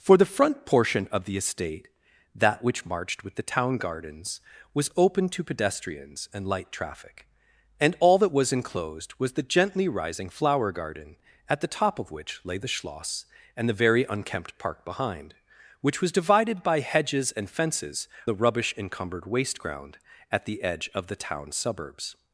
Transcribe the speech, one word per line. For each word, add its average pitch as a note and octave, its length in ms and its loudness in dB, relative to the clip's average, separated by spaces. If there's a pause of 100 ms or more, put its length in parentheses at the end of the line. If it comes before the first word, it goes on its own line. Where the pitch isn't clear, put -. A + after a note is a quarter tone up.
For F#3+ 160 10
the F#3 140 6
front C#4+ 340 2
portion A2 460 4
of G2 140 -2
the G2 120 -4
estate, E2+ 500 -6 (460)
that G#2+ 300 2
which A#2+ 240 -2
marched F2+ 360 -6
with G2 120 -10
the - 80 -4
town B2+ 340 0
gardens, E2 640 -8 (320)
was D3 240 0
open F#3 320 4
to F3+ 140 -4
pedestrians D#2 920 -4
and G2 140 -6
light F#2+ 240 -4
traffic, - 560 -12 (520)
and D3+ 200 4
all F3+ 180 8
that G3 140 4
was C#3 200 2
enclosed E2+ 680 -4
was B2+ 140 -2
the C#3 160 -4
gently F#3+ 380 2
rising F2+ 440 -4
flower C#3 400 2
garden, D#2 460 -10 (300)
at D3 140 2
the F3+ 60 -2
top - 320 0
of G#2 100 -8
which - 340 -10
lay F2 140 -6
the A2+ 160 -6
Schloss - 540 -8 (280)
and A#2 140 0
the G#2 120 0
very A#2 240 6
unkempt - 520 -6
park - 260 -6
behind, F2+ 520 -6 (460)
which C#3+ 200 0
was F3 100 0
divided G3+ 520 2
by E3 160 2
hedges C#3+ 540 0
and G#2 140 -4
fences D3+ 600 -4 (180)
the A2+ 80 0
rubbish A2+ 420 2
encumbered F#2 480 -8
waste B2+ 340 -2
ground C#2+ 380 -10 (340)
at G2+ 140 0
the G#2+ 180 -6
edge E2+ 300 -4
of F#2 140 -6
the G2 100 -8
town C#2+ 360 -10
suburbs. - 640 -6 (180)